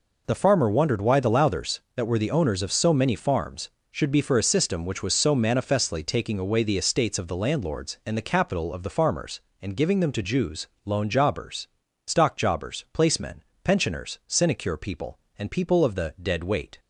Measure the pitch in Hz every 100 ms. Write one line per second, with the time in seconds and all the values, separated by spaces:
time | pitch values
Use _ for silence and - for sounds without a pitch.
0 | _ _ - 113 185 196 113 110 156 107
1 | 104 139 123 120 147 78 - - _ -
2 | 117 117 107 143 151 92 98 - 170 143
3 | 139 98 - 131 73 67 - _ _ -
4 | 147 143 - 123 - 190 - 87 87 98
5 | 95 - 151 139 110 127 - 131 - 80
6 | 78 120 110 101 95 110 107 95 - -
7 | 113 - 85 90 113 156 82 67 71 -
8 | - 110 - 180 180 87 82 90 92 -
9 | 156 76 - - _ _ 98 95 160 196
10 | 165 117 90 135 87 80 - _ 101 104
11 | 107 120 143 87 - - - _ _ _
12 | - - 151 - 104 78 65 - - -
13 | 160 - 78 - _ _ - 196 - 71
14 | 60 - _ - 175 - 95 80 - 87
15 | 62 - _ - 104 - 180 180 139 95
16 | 80 - 90 85 87 98 - -